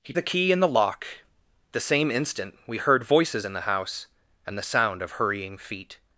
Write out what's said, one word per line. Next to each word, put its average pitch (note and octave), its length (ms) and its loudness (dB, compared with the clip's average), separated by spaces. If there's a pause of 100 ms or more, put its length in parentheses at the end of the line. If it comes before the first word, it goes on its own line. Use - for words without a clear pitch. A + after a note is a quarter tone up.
He C#3 100 -14
the E3+ 100 0
key F#3 280 0
in F#3 100 4
the F#3 80 6
lock. G#2+ 360 2 (680)
The - 80 -2
same D3 300 2
instant A#2 460 -4 (100)
we A#2 100 -6
heard B2+ 260 4
voices C#3+ 440 2
in G2 80 -6
the F#2+ 80 -4
house F#2+ 460 -4 (400)
and G2+ 100 -8
the G2+ 60 -6
sound G#2 400 0
of F2 100 -8
hurrying G2+ 440 -2
feet. - 420 -14 (180)